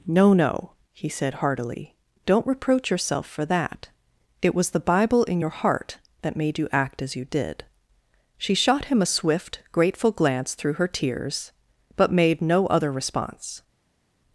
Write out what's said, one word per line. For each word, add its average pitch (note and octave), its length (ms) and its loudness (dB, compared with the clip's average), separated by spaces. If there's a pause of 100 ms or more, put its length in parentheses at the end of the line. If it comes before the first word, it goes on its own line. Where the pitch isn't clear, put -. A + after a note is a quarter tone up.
"No, F#3+ 260 6
no," D#3+ 380 2 (220)
he - 160 -8
said - 260 -4
heartily, B2+ 600 -6 (300)
"don't G#3 220 4
reproach C4 420 0
yourself D3+ 380 -2
for - 180 -6
that. E3+ 440 -4 (520)
It F3 140 2
was F3+ 160 0
the E3+ 80 0
Bible A3 460 2
in F3 140 -2
your D#3+ 120 -2
heart - 500 -2 (240)
that - 140 -4
made D3+ 220 -2
you D3+ 120 -2
act C#3 320 -2
as C3 140 -8
you B2+ 80 -8
did." G#2+ 400 -6 (720)
She - 180 -2
shot C4+ 300 2
him A3+ 180 2
a F3 40 2
swift, - 540 -2 (120)
grateful F#3+ 400 2
glance C3 420 0
through D3 200 -4
her F3 120 0
tears, - 640 -6 (460)
but - 160 4
made E3 280 4
no F3 280 2
other D#3 240 0
response. - 720 -8 (720)